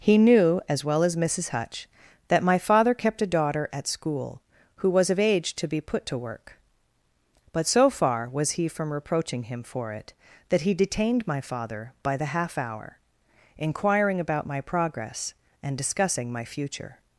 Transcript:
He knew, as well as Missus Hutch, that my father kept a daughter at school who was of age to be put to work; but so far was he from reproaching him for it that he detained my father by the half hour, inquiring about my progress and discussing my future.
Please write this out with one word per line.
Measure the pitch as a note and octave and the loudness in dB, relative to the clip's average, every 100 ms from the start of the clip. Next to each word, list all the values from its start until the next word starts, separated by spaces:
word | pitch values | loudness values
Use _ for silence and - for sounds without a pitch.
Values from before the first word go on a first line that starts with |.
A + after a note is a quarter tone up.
He | - G#3+ | 6 8
knew, | A3 A#3+ E3+ F3+ - | 8 8 6 2 -2
as | C#3+ | -4
well | C#3+ D3+ | 0 2
as | F3 | 2
Missus | E3+ E3 - - | 0 -2 -2 -4
Hutch, | A#2+ - - - _ - _ _ | -6 -6 -12 -16 _ -20 _ _
that | F3 | 2
my | F3+ F3+ | 4 2
father | - G#3+ A3+ | 4 4 4
kept | A#3+ A3 A3 | 2 -2 -2
a | G3+ | 0
daughter | E3+ D3 D3+ D3+ | 0 0 -2 -4
at | C#3+ - | -6 -8
school | - D#3+ C#3+ B2 - _ _ _ _ | -6 -4 -4 -6 -12 _ _ _ _
who | F#3+ | 2
was | F3+ F#3 | 4 4
of | F#3 | 2
age | G#3+ G3 - - | 2 2 -2 -6
to | E3 | -4
be | D#3 | -6
put | - - - | -4 -6 -4
to | B2+ | -8
work; | A#2 - - - _ _ _ _ _ _ _ _ _ | -8 -12 -16 -20 _ _ _ _ _ _ _ _ _
but | E3 D#3+ | -4 2
so | A#3+ C4+ | 4 4
far | - D3 A#2 A#2+ | 4 0 0 -4
was | C3+ D3 | -2 -2
he | - E3 | -2 -4
from | - D#3 | -4 -6
reproaching | D3 - E3 D#3+ B2 | -6 -2 -2 -2 -8
him | A2+ A#2+ | -8 -10
for | A#2 C3 A2 | -8 -8 -8
it | G#2+ - _ _ - _ | -10 -14 _ _ -20 _
that | F3 | 0
he | F3 | 2
detained | F3+ F#3+ - A3 B3 A3 | 2 0 2 0 0 -2
my | C#3 | -6
father | - B2 A2+ G#2+ A2+ _ | -6 -8 -6 -10 -12 _
by | C#3 C3+ | -4 -2
the | D3 | -2
half | E3 E3+ - | -2 -4 -4
hour, | B2 A2 - _ _ _ _ _ _ - | -6 -8 -14 _ _ _ _ _ _ -6
inquiring | D#3 D3 G3+ G3+ G3+ F#3 | -4 0 2 2 2 0
about | E3 D3+ - | -2 -4 -4
my | C#3 | -8
progress | - F3 E3 B2 A2 - - _ _ _ | -2 -2 -2 -4 -10 -10 -12 _ _ _
and | C#3+ C3+ | -8 -4
discussing | C#3 - F#3+ - A#2+ | -4 -2 -2 -2 -6
my | A#2+ A#2 | -8 -8
future. | - C#3+ - - - _ | -8 -8 -8 -14 -18 _